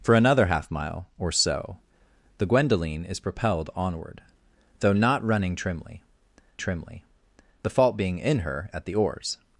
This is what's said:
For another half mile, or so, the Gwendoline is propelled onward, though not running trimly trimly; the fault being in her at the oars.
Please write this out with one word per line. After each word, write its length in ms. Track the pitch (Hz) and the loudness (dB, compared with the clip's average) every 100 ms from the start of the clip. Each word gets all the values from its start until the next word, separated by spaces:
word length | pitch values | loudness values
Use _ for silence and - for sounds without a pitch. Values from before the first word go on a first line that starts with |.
For 140 | - | 6
another 320 | 113 120 135 95 | 6 6 4 4
half 240 | 80 - | 0 -2
mile, 360 | 76 76 82 90 - | -6 -6 -8 -14 -6
or 120 | 87 | -4
so, 460 | - 87 71 - 95 _ _ _ _ _ _ | 0 0 -2 -6 -16 _ _ _ _ _ _
the 80 | 95 | 2
Gwendoline 580 | 123 147 101 82 78 | 4 4 2 0 -6
is 140 | 87 - | -8 -6
propelled 500 | 98 - 113 87 78 | -8 -2 -2 0 -4
onward, 460 | - 92 82 - - _ _ _ _ _ _ | -4 -4 -4 -10 -18 _ _ _ _ _ _
though 140 | 104 | 2
not 300 | 101 117 139 | 4 4 2
running 320 | 113 107 92 | 0 0 0
trimly 460 | 90 98 82 - - _ _ _ _ _ - | -2 -6 -6 -12 -20 _ _ _ _ _ -8
trimly; 460 | - 87 - - _ _ _ _ _ _ | -6 -4 -8 -18 _ _ _ _ _ _
the 80 | - | -2
fault 260 | - 127 104 | 4 2 2
being 220 | 95 90 | -4 -2
in 200 | 101 143 | -2 -2
her 300 | 82 69 95 | -2 -6 -8
at 140 | 85 | -10
the 100 | 85 | -4
oars. 440 | 101 95 - - - _ | 0 0 -2 -10 -12 _